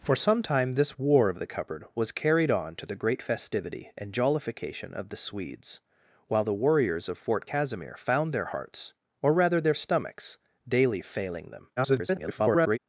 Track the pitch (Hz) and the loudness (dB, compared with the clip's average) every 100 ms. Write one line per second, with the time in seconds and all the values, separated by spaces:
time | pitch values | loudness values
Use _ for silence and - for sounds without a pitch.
0 | - 135 - 226 - 139 127 127 147 - | 2 2 4 2 2 2 2 2 0 0
1 | 135 143 104 90 87 - - 78 - - | 4 6 6 2 -4 -4 -6 -8 -6 -4
2 | 113 - 151 165 160 101 80 82 - 101 | -4 0 2 2 4 2 -2 -10 -10 -2
3 | 110 - - 113 - 107 85 - - - | -2 -2 -2 -4 -2 -4 -4 -10 -12 -12
4 | 101 107 127 151 120 - 76 - 90 90 | -6 0 2 2 -4 -6 -8 -8 -10 -10
5 | 101 - - 101 80 62 - - _ _ | -8 -10 -8 -6 -8 -10 -14 -16 _ _
6 | _ _ _ 110 107 101 131 156 107 82 | _ _ _ 0 2 2 4 4 2 0
7 | 90 87 - 107 - 143 147 104 69 - | -4 -6 -2 -2 0 -4 -2 -6 -10 -8
8 | - 131 160 127 82 71 - - - _ | 0 0 0 -2 -4 -6 -8 -12 -14 _
9 | _ _ 139 165 175 170 156 147 - 165 | _ _ 2 4 4 4 2 0 0 -2
10 | 69 - - - _ _ - 120 131 98 | -2 -12 -16 -16 _ _ -2 2 4 2
11 | - - 95 85 80 - - - 135 131 | -4 -6 -6 -6 -10 -18 -10 -4 0 2
12 | 92 185 - - 107 139 160 110 | 0 -4 -4 0 2 4 2 0